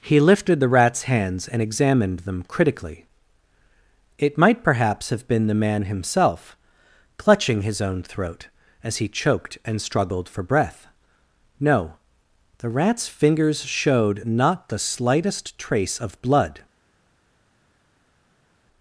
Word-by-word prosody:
He 150 -2 +4
lifted 185 +1 +5
the 130 - +3
Rat's 120 -1 +4
hands 95 -8 -2
and 120 -1 -3
examined 110 -4 +1
them 90 -1 -8
critically - - -2 1.1
it 145 +1 -1
might 225 +7 +5
perhaps 115 -10 +1
have 120 +1 -4
been 110 -3 +1
the 105 - 0
man 105 -1 0
himself 95 -3 -1 0.6
clutching 200 - +3
his 105 0 -4
own 95 -3 -4
throat, 85 -3 -9 0.3
as - - -4
he - - -3
choked - - -2
and 110 -2 -5
struggled 95 -3 -3
for 100 +3 -9
breath 90 - -1 0.7
no, 130 - +2 0.7
the 120 - -6
Rat's 215 - 0
fingers 155 0 +2
showed 115 -7 0
not 125 +10 0
the 110 - -4
slightest 155 - -1
trace - - -2
of - - -10
blood. - - +1
120 Hz, 125 wpm, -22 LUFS, 100-145 Hz, 1.1 s, lifted